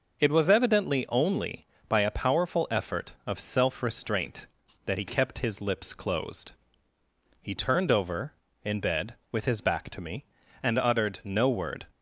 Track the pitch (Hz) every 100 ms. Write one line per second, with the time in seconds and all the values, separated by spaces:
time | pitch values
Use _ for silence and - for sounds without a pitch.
0 | _ _ 147 156 156 214 247 208 147 139
1 | - 123 170 165 87 - _ _ _ 110
2 | 104 - 127 151 175 180 - 107 - 87
3 | - - - 95 - - 127 - 120 -
4 | - 101 71 - - _ _ _ - 98
5 | 101 - 131 - 117 101 101 95 - -
6 | - 85 - - - - _ _ _ _
7 | _ _ _ _ - 95 - 170 180 110
8 | 90 85 135 _ _ _ 104 104 95 80
9 | 104 - _ 113 131 110 101 82 - -
10 | 82 127 _ _ _ - 123 113 120 113
11 | 104 98 98 98 131 110 80 - - _